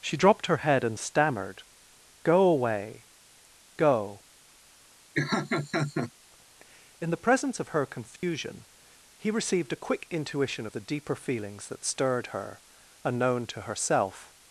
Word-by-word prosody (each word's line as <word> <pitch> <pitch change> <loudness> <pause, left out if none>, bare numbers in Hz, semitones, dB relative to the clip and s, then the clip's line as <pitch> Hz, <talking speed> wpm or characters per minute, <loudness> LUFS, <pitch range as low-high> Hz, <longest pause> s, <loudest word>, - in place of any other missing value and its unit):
She 165 - -2
dropped 200 +6 +7
her 165 -4 +3
head 140 -4 +3
and 110 -2 -1
stammered: 100 -8 0 0.6
"Go 175 +4 +7
away... 115 - +2 0.7
go..." 100 -1 +3 2.8
In 165 -1 -3
the 165 - +1
presence 250 - +2
of - - -5
her 150 -6 0
confusion, 130 +7 -7 0.5
he 215 - -2
received 190 -6 0
a 160 - -6
quick - - -2
intuition 140 -7 -2
of 105 - -9
the - - -7
deeper 145 +8 -5
feelings 105 -6 -6
that - - -12
stirred 125 -1 0
her, - - -9 0.4
unknown 125 -1 +1
to - - -8
herself. - - 0
140 Hz, 125 wpm, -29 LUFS, 115-170 Hz, 2.8 s, dropped